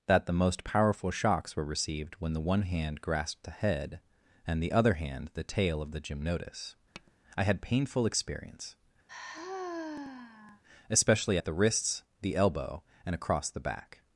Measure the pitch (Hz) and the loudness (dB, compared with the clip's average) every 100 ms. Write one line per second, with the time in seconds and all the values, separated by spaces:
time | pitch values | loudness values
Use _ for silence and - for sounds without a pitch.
0 | - 92 - 87 90 90 - 104 107 101 | 6 4 6 4 4 2 0 4 4 2
1 | 92 - 110 87 - - 73 76 - 76 | -2 0 2 2 0 -6 -4 -2 -2 -4
2 | 76 - 82 80 78 98 92 85 78 76 | -6 -4 -2 0 2 0 2 -2 -2 -4
3 | - 78 76 - - - 107 76 71 80 | -2 -2 -2 -8 -12 -2 0 0 -4 -10
4 | _ _ _ _ - 80 82 113 117 80 | _ _ _ _ -2 0 2 4 4 2
5 | 76 65 69 - - - 92 76 76 76 | -2 -6 -8 -8 -4 0 0 0 -4 -8
6 | - 71 78 85 - - - - _ - | -6 -4 -2 -2 -4 -12 -14 -16 _ -20
7 | _ _ _ - 98 92 - 123 139 131 | _ _ _ -2 0 0 2 0 2 2
8 | 113 - - - - - - - _ _ | 2 0 -4 -8 -10 -16 -18 -18 _ _
9 | _ - - 311 359 381 359 339 320 302 | _ -16 -14 -12 -10 -8 -6 -6 -8 -8
10 | 269 254 240 220 214 - _ - _ 110 | -10 -14 -18 -20 -20 -20 _ -20 _ 2
11 | - 107 - 92 87 80 110 - - - | 4 4 4 0 0 4 4 4 -4 -6
12 | _ _ 101 87 98 73 - - _ _ | _ _ -2 4 4 2 -6 -10 _ _
13 | - 85 - 80 - - 67 53 - - | -4 -4 0 0 0 -6 -6 -6 -10 -20
14 | _ | _